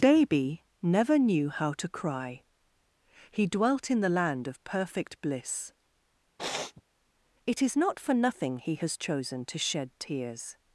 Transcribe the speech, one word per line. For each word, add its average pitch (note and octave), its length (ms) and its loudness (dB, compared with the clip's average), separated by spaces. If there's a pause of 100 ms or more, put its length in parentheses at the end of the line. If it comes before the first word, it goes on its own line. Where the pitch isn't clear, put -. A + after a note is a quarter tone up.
Baby E3+ 600 4 (180)
never A3+ 380 4
knew E3 320 2
how D3+ 220 -2
to - 140 -8
cry. B2+ 540 -6 (880)
He G#3+ 160 0
dwelt F#3+ 460 0
in A#3+ 80 2
the G3 100 2
land D#3+ 380 0
of C3 160 -10
perfect - 580 -6
bliss. - 520 -6 (1700)
It B3 160 0
is C4 140 2
not E4+ 240 2
for C#4 140 0
nothing G3 460 0
he D#3+ 160 -4
has D#3+ 200 -4
chosen C3 480 -4
to - 140 -10
shed C#3 320 -4 (100)
tears. A#2+ 560 -8 (200)